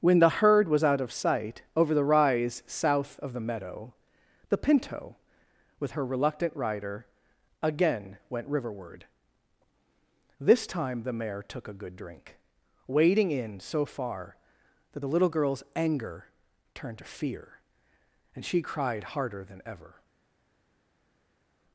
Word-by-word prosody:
When 180 +1 +7
the 165 -1 +9
herd 210 +2 +6
was 150 0 +3
out 140 -2 +4
of 130 -3 -4
sight 110 -1 -2
over 160 -1 +4
the 150 -1 +3
rise 130 -5 +3
south 145 0 -1
of 135 -3 -8
the 125 - -5
meadow, 110 0 -7 0.6
the - - +3
pinto, 290 -3 +1 0.6
with - - -4
her 145 - -3
reluctant 150 +6 -1
rider, 105 -4 -5 0.6
again 150 - 0
went 120 +2 -6
riverward. 115 - -6 1.4
This 220 - +6
time 130 -9 -4
the 125 - -4
mare 110 -4 -6
took - - -12
a 105 - -10
good 95 -2 -12
drink, 85 -3 -15 0.5
wading 170 +8 +4
in 115 -8 -4
so 145 - -2
far 120 -11 -8 0.6
that 145 - -9
the 140 - -5
little 170 +5 +3
girl's 140 -4 -1
anger 155 -7 -2 0.5
turned - - -10
to - - -16
fear - - -8 0.8
and - - -11
she 175 -1 +1
cried 125 -10 -4
harder 120 -10 -5
than 95 -1 -18
ever. 100 -8 -15
135 Hz, 135 wpm, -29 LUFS, 110-155 Hz, 1.4 s, the